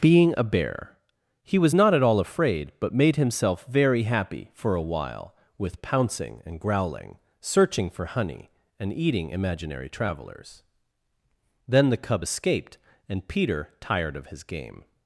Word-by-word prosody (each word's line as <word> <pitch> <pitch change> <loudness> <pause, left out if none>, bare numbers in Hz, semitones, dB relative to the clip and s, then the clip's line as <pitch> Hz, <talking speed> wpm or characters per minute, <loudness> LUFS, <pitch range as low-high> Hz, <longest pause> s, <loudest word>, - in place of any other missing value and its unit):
Being 170 +1 +8
a 125 - +1
bear, 110 - -3 0.5
he 195 - +1
was 165 -2 +5
not 205 +4 +7
at 150 -5 +5
all 110 -5 +5
afraid, 75 -5 -1
but - - -3
made 150 +5 +5
himself 115 - 0
very 130 -2 +3
happy 115 +1 -3
for - - -2
a 80 -2 -3
while 80 -2 -6 0.2
with 90 -2 -7
pouncing 130 -5 -2
and 80 0 -12
growling, 95 -6 -3 0.2
searching 130 - +2
for - - -7
honey, - - -5 0.3
and 100 +1 -5
eating 155 - -1
imaginary 80 -8 -5
travelers. - - -8 1.0
Then 135 +2 +6
the 115 - +2
cub - - -3
escaped, - - -2 0.3
and 95 -2 -6
Peter 175 - -2
tired 80 -4 -2
of 70 - -13
his - - -15
game. - - -12
105 Hz, 150 wpm, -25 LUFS, 85-140 Hz, 1.0 s, Being